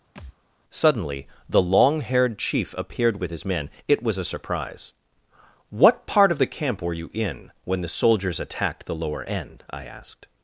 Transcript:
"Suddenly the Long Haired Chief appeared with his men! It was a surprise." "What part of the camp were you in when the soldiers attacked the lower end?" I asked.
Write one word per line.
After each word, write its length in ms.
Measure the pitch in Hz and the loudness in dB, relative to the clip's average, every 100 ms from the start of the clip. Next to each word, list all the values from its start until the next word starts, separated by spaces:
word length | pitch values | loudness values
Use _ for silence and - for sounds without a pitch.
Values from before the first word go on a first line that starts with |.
| _ - - _ _ _ _ | _ -18 -18 _ _ _ _
"Suddenly 600 | - 156 131 76 69 - - - | 2 2 2 -2 -6 -8 -20 2
the 140 | 104 | 2
Long 380 | 90 95 131 156 | 6 6 6 4
Haired 360 | 110 127 123 107 | 0 0 0 -2
Chief 360 | - 135 90 - | -4 -2 -4 -6
appeared 440 | - - 120 95 | -8 0 0 0
with 100 | 87 | -6
his 140 | 82 | -4
men! 260 | 98 85 73 - - | -2 -4 -4 -12 0
It 160 | 143 | 0
was 140 | 117 95 | 2 -2
a 80 | |
surprise." 720 | 87 82 - 85 67 - - _ _ _ _ _ _ _ _ | -4 -6 -4 -4 -4 -10 -16 _ _ _ _ _ _ _ _
"What 380 | 104 156 - - | 6 6 6 0
part 260 | 208 196 | 4 4
of 60 | 147 | 4
the 80 | 135 | -2
camp 340 | - 143 107 | 0 -4 -2
were 140 | 87 | -4
you 160 | 85 85 | -4 -6
in 400 | 113 104 62 - _ | -4 -4 -6 -14 _
when 180 | - 92 | -4 -2
the 60 | 87 | -2
soldiers 520 | - 117 110 92 80 | 2 4 4 0 -4
attacked 460 | 78 - 95 - - | -6 -2 -4 -4 -8
the 80 | |
lower 300 | 82 80 73 | -4 -4 -4
end?" 380 | - 101 64 - - | -4 -6 -8 -16 -12
I 160 | 71 | -12
asked. 420 | 117 113 - - - _ | -12 -14 -16 -20 -20 _